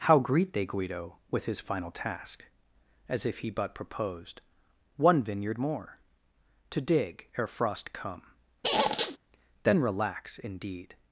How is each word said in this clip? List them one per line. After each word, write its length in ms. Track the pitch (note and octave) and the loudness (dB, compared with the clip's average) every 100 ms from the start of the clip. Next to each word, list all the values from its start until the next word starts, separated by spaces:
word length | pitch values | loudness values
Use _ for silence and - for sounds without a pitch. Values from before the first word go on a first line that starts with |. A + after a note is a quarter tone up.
How 120 | - D#3 | 8 8
greet 380 | B2 D3 F#3+ | 8 2 4
they 120 | G#2 | 0
Guido 520 | G2 G2+ F#2 F2 E2+ - _ | -2 -2 -2 -4 -8 -12 _
with 160 | A#2 | -2
his 140 | - G#2 | -2 -4
final 320 | - F#2+ F2 | -4 -4 -4
task 540 | - A2+ F2 - - - _ _ _ _ _ - | -6 -6 -6 -10 -12 -14 _ _ _ _ _ -6
(As 160 | B2 | -2
if 140 | A#2 - | -2 -2
he 100 | A2+ | -4
but 260 | G2+ G2 | -4 -4
proposed 680 | - G#2 - G#2 F2 E2+ - _ _ _ _ _ | -6 -10 -4 -4 -4 -14 -18 _ _ _ _ _
"One 300 | - D#3+ E3 | 4 6 6
vineyard 320 | A2 G2+ G2+ A2 | 2 -2 -2 -2
more 420 | C#3 C3+ F#2 - _ _ _ _ _ _ _ | -2 -4 -8 -20 _ _ _ _ _ _ _
"To 100 | D#3 | -6
dig, 480 | B2+ D#3+ F#2+ F2 - | 2 2 2 -8 -10
ere 120 | - A2+ | -4 -4
frost 460 | - A2+ F#2+ - | 0 -2 -2 -10
come, 280 | - G2+ F2 - _ _ _ - - C#5 - - - _ _ _ _ | -8 -8 -10 -16 _ _ _ 0 2 2 0 -4 -6 _ _ _ _
then 160 | - G3 | 4 4
relax 580 | B2 G2 G#2 - - - | 4 0 -2 -4 -12 -10
indeed!") 560 | G#2 F#2 G2+ F2+ F#2+ - _ | -8 -8 -8 -8 -12 -20 _